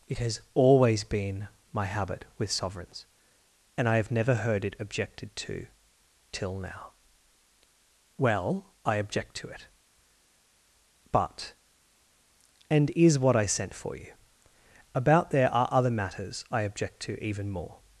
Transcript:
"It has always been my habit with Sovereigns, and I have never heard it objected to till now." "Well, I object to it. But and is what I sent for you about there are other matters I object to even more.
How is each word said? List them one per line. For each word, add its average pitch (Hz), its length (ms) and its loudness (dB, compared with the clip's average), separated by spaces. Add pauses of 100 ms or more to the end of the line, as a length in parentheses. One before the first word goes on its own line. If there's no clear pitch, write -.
"It 131 100 -6
has 117 240 -4 (120)
always 131 500 6
been 98 440 -4 (240)
my 104 140 -2
habit 95 400 -6 (120)
with 104 140 -4
Sovereigns, 92 540 -8 (720)
and 120 100 0
I 113 100 4
have 110 140 0
never 117 240 2
heard 107 300 0
it 98 140 -4
objected - 580 -8
to - 300 -10 (640)
till 95 260 -8
now." 92 360 -12 (1200)
"Well, 120 560 -2 (120)
I 110 100 2
object 104 420 -4
to - 120 -14
it. - 180 -18 (1400)
But - 420 -2 (1160)
and 147 220 4
is 165 280 6
what 127 160 4
I 107 100 4
sent 98 280 -4
for - 220 -10
you - 180 -18 (800)
about 147 360 4
there 131 220 4
are 123 180 2
other 127 200 4
matters 98 600 -6
I 117 100 0
object 104 400 -6
to - 220 -8
even 101 260 -4
more. 90 320 -8 (200)